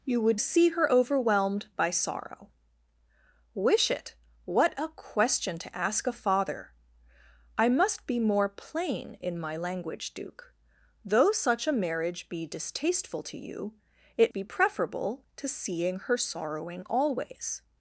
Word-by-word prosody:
"You 245 -3 +1
would 220 -1 +3
see 340 +8 +5
her 325 -2 +2
overwhelmed 225 -6 +3
by - - +2
sorrow?" 175 0 -3 1.0
"Wish - - +4
it! - - -5 0.3
What - - +3
a 310 - -2
question 210 - 0
to 175 - -11
ask 215 +5 0
a 245 - +1
father!" 195 - -1 0.8
"I 225 - +5
must 360 - +3
be 245 -2 -1
more 205 -2 +3
plain 270 - -6
in 180 -2 -5
my 155 -1 -5
language, 175 -1 -5
Duke. - - -13 0.5
Though 225 - +5
such 240 - +1
a 295 -5 +2
marriage 170 -1 -2
be 165 -2 -6
distasteful 320 - -2
to - - -9
you, 210 +2 -9 0.4
it 460 0 +5
be 195 - -6
preferable 380 - -1
to 275 - -6
seeing 185 - -2
her 245 +4 0
sorrowing 175 -4 -4
always." 275 - -2
225 Hz, 140 wpm, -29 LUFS, 185-280 Hz, 1.0 s, see